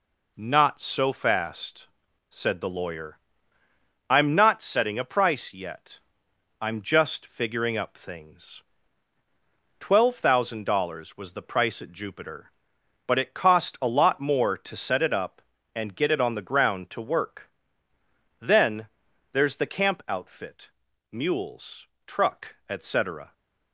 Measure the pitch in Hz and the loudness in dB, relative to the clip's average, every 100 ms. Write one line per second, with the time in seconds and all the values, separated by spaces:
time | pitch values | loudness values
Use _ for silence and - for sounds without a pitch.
0 | _ _ _ - 110 147 143 - - - | _ _ _ -12 2 4 4 2 -6 0
1 | 135 127 123 101 82 - - - - _ | 0 2 2 2 0 -10 -16 -16 -20 _
2 | _ _ _ - 110 87 98 90 87 80 | _ _ _ -4 -4 -2 -4 -4 -6 -6
3 | 78 - _ _ _ _ _ _ _ _ | -10 -16 _ _ _ _ _ _ _ _
4 | _ 135 147 160 214 214 - 131 107 107 | _ 2 4 4 4 2 -4 -2 -2 -4
5 | 127 202 190 135 - 95 90 - - - | -2 0 2 0 -8 -12 -12 -12 -18 -20
6 | _ _ _ _ _ _ 110 110 92 156 | _ _ _ _ _ _ -6 -6 2 2
7 | 151 - - - 117 117 117 110 - - | 2 -4 -14 -6 -4 -2 -2 -2 -6 -12
8 | - 85 78 78 - - _ _ _ _ | -14 -14 -14 -20 -20 -20 _ _ _ _
9 | _ _ _ _ _ _ _ _ - 202 | _ _ _ _ _ _ _ _ 2 4
10 | 240 247 151 127 120 110 104 101 87 82 | 4 2 2 4 2 -6 0 0 0 -6
11 | 80 - 92 - - 123 117 - 92 87 | -14 -14 -12 -12 -4 0 0 -2 -14 -10
12 | 101 95 82 76 - _ _ _ _ _ | -12 -10 -14 -14 -18 _ _ _ _ _
13 | - 127 131 - 185 180 - - 123 123 | 0 0 0 0 4 4 0 -4 0 4
14 | 170 - 143 139 110 95 - 110 - 135 | 4 2 0 2 2 -2 -8 -10 -2 0
15 | 156 107 92 _ _ _ _ 113 107 95 | 0 -2 -4 _ _ _ _ -8 -8 -2
16 | 147 147 120 113 95 139 123 95 90 - | 0 2 0 -2 -2 2 2 0 -8 -12
17 | 113 160 - - - _ _ _ _ _ | -4 -2 -4 -10 -20 _ _ _ _ _
18 | _ _ _ _ 117 208 131 107 110 _ | _ _ _ _ 2 4 4 -2 -12 _
19 | _ _ _ 135 143 - 147 - 196 185 | _ _ _ 0 0 0 -6 0 -2 -2
20 | - 95 90 - 80 - - _ _ _ | -6 -8 -8 -14 -16 -14 -20 _ _ _
21 | _ 110 160 139 85 62 - - - _ | _ -6 -4 -2 -4 -10 -18 -18 -20 _
22 | - - 180 - - - - 98 - 127 | -10 0 0 0 -20 -20 -10 -8 -2 0
23 | 95 78 73 _ _ _ _ | 0 -6 -14 _ _ _ _